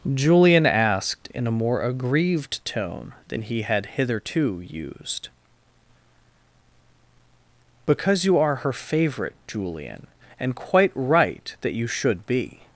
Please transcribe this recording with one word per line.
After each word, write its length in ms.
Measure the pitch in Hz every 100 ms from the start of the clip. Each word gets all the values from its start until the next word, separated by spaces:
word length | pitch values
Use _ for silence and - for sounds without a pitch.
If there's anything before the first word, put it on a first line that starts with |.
| -
Julian 540 | 135 143 175 180 170
asked 640 | 151 107 110 98 - - -
in 100 | 127
a 120 | 117 113
more 260 | 113 117
aggrieved 800 | 117 127 127 147 180 170 135 -
tone 480 | - 117 92 85 62 - -
than 140 | 127
he 180 | 104 117
had 240 | 104 104
hitherto 800 | 98 - 127 110 - 165 139 90 90
used. 640 | 80 71 - - - - _ _ _ _ _ _ _ _ _ _ _ _ _ _ _ _ _ _ _ _ _ _ _ _ _
"Because 400 | - 143 - 196
you 100 | 185
are 200 | 175 151
her 180 | 135 139
favourite, 600 | 131 - 156 160 127 90 - -
Julian, 600 | 110 92 80 64 50 - _ - -
and 160 | 127
quite 360 | 123 - 185 190
right 600 | - 131 165 95 - - -
that 120 | 117
you 120 | 98
should 400 | 117 - 135 92
be. 380 | - 127 95 - -